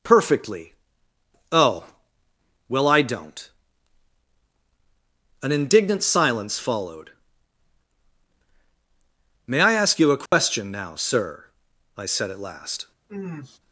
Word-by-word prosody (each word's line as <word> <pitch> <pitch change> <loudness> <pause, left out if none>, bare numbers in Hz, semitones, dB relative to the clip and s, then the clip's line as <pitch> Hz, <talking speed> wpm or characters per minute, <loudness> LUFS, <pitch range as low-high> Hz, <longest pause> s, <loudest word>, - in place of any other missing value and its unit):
"Perfectly." 80 - +2 0.8
"Oh! - - +3 0.8
Well, 135 +3 0
I 150 0 +6
don't." 115 - -10 1.9
An 135 +2 -3
indignant 200 +7 +2
silence 120 - +1
followed. 95 -10 -7 2.4
"May 135 +5 -1
I 225 - +6
ask 210 -3 +2
you 150 -3 +5
a 140 - -1
question 140 - 0
now, 95 -5 -11
sir?" - - -3 0.5
I - - -12
said - - -2
at 95 +1 -13
last. 100 - -10
135 Hz, 90 wpm, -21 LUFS, 100-160 Hz, 2.4 s, I